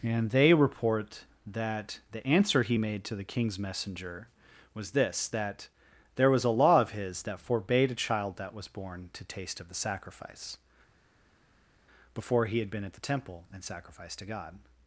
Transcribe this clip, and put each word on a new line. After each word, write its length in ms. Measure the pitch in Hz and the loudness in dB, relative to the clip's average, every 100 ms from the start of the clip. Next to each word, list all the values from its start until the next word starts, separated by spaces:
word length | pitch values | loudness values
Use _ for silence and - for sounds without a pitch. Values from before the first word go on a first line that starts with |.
And 280 | 117 117 113 | 0 0 2
they 220 | 131 151 | 6 8
report 720 | 165 139 - 117 110 104 - - _ | 8 6 4 0 0 -4 -14 -20 _
that 540 | - 104 110 107 104 - _ | -10 -4 -4 -4 -8 -14 _
the 140 | 113 | -8
answer 380 | 127 170 202 135 | 2 4 6 4
he 140 | 113 117 | 4 2
made 280 | 110 104 - | 2 -4 -6
to 100 | 101 | -8
the 80 | |
king's 360 | 98 - 113 95 | -4 -2 -2 -2
messenger 680 | 98 92 101 90 90 87 120 _ _ - _ | -6 -6 -8 -8 -10 -12 -16 _ _ -20 _
was 180 | 110 98 | -10 -2
this: 360 | 139 110 - - | 0 2 0 -4
That 400 | 110 104 98 - _ _ _ _ - | -4 -4 -6 -18 _ _ _ _ 2
"there 140 | 135 | 4
was 140 | 131 | 6
a 60 | 120 | 2
law 300 | 113 151 160 | 4 6 6
of 120 | 110 | 4
his 320 | 104 95 92 | -4 -8 -8
that 160 | - 92 | -8 -10
forbade 520 | - 120 95 123 135 | -2 -2 2 4 4
a 40 | 120 | 0
child 420 | - 107 101 92 | -2 -2 -2 -6
that 160 | 95 | -10
was 140 | 104 - | -10 -12
born 420 | - 95 90 90 | -10 -10 -10 -14
to 100 | - | -16
taste 360 | 95 - 90 - | -12 -10 -10 -12
of 80 | 85 | -10
the 60 | |
sacrifice, 840 | 87 110 98 - - - - - - _ _ _ _ _ _ _ _ _ _ _ _ _ _ _ | -6 -4 -4 -10 -16 -16 -14 -16 -16 _ _ _ _ _ _ _ _ _ _ _ _ _ _ _
before 300 | - - 123 | -10 2 2
he 140 | 110 113 | 2 -2
had 120 | 104 | -4
been 140 | 98 | -6
at 80 | 98 | -8
the 80 | - | -10
temple 420 | - 139 - 87 87 | -6 -6 -6 -16 -16
and 100 | 95 | -16
sacrificed 560 | - 87 - - 90 - | -12 -12 -14 -20 -16 -14
to 60 | |
God. 340 | 98 107 82 95 - _ | -10 -10 -10 -16 -20 _